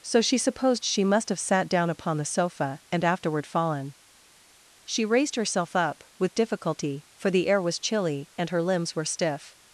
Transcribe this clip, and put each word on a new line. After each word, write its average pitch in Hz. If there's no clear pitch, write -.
So -
she 233
supposed 254
she -
must 196
have 185
sat 190
down 175
upon 160
the 151
sofa 151
and 170
afterward 165
fallen. 147
She 220
raised 247
herself 202
up, 165
with 180
difficulty, 160
for -
the 175
air 196
was 170
chilly 165
and 170
her 175
limbs 170
were 156
stiff. -